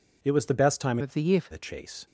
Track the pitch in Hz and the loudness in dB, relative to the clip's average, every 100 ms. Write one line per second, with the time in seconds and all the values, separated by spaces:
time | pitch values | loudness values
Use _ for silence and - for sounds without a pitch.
0 | _ _ 139 143 - 131 143 - 135 120 | _ _ 0 0 0 4 4 4 -2 0
1 | 131 151 156 185 - 98 - - - - | -2 -2 2 2 0 -16 -12 -12 -12 -18
2 | - | -18